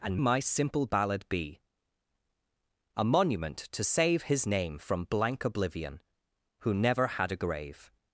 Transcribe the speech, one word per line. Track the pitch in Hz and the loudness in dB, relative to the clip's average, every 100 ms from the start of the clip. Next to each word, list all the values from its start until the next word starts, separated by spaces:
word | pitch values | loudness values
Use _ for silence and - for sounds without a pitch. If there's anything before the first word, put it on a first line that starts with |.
And | 104 92 | -2 0
my | 123 127 | 2 2
simple | - - 147 151 135 | 0 0 0 0 0
ballad | 101 101 101 - | 0 0 -2 -2
be | 90 76 - _ _ _ _ _ _ _ _ _ _ _ _ _ - | -4 -4 -10 _ _ _ _ _ _ _ _ _ _ _ _ _ 0
A | 110 | 4
monument | 160 190 98 80 - - | 4 4 0 -4 -8 -10
to | - | -2
save | 107 - 165 170 | 0 2 4 2
His | - 139 110 | 0 0 2
name | 101 85 73 | 0 -2 -6
from | - 90 87 | -4 -4 0
blank | 107 113 131 123 | 0 0 0 -4
oblivion, | 104 92 82 76 71 _ _ _ _ _ _ | -2 -2 -2 -8 -10 _ _ _ _ _ _
Who | 117 | 0
never | 98 117 127 123 | 2 2 2 0
had | - 95 | 0 -2
a | 92 | -2
grave. | 90 78 73 71 - _ _ | -4 -4 -8 -14 -20 _ _